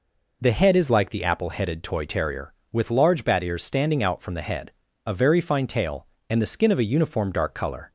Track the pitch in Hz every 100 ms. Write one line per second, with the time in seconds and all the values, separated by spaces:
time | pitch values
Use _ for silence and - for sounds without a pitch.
0 | _ _ _ _ 123 110 190 180 143 110
1 | 98 107 87 85 87 - 92 82 - 85
2 | 78 101 78 67 - _ _ 113 110 117
3 | 160 165 113 95 87 87 - 135 151 151
4 | 98 87 - 85 78 80 - _ _ _
5 | - 92 131 170 165 143 131 120 85 69
6 | - _ _ 117 110 - 220 165 104 143
7 | 156 120 98 90 78 - 85 65 -